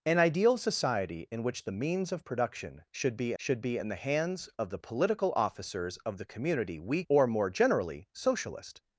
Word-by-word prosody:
An 160 +2 +4
ideal 180 +9 +6
society 95 - -1
in 115 0 -5
which 125 0 -3
the - - -6
means 170 - -2
of 175 -3 -4
production 120 - -4
should 135 -5 -1
be 120 +1 -2
should 135 -5 -1
be 120 +1 -2
in 110 - -4
the 100 - -3
hands 160 - -1
of 110 -4 -2
the 100 - -6
political 185 - +1
officers 90 +1 -2
of 105 -5 -5
the - - -8
community 120 - -2
we 140 - -1
or 145 -2 +7
more 110 -2 +1
generally 260 - +2
Socialist. 260 0 -2
135 Hz, 185 wpm, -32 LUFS, 110-175 Hz, -, or